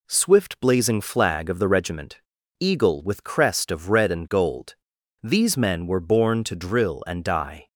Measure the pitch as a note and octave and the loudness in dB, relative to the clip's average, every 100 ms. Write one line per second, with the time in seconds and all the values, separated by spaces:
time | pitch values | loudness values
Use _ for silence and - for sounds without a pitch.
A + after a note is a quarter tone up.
0 | _ - - G3+ - - B2+ B2+ A2+ A2 | _ -2 4 4 4 -2 2 2 2 -2
1 | - A#2+ F#2+ D#2 E2 F2+ G2 F#2+ - D#2+ | -2 0 2 0 -4 -2 2 2 0 -10
2 | C#2 - _ _ _ _ F#3+ E3+ G#2 D2 | -12 -20 _ _ _ _ -2 2 2 2
3 | E2+ G2+ - - C#3 - - E2 E2+ A2 | -4 -6 -6 0 2 0 -6 -6 0 2
4 | G#2 E2+ E2+ G2 E2+ B1 - _ _ _ | 2 -2 -2 0 0 -2 -14 _ _ _
5 | _ _ A2+ G3+ A3+ C#3 G#2 E2+ F2 F#2 | _ _ -2 2 2 0 0 -2 -2 -4
6 | E2+ A2 A2+ A2+ A2 F2 F2+ A#2 G2+ D2 | 2 2 2 0 -4 -8 -4 0 -2 -4
7 | - F2 E2+ E2+ C#2+ D#2 - | -8 -6 -2 -4 -4 -12 -20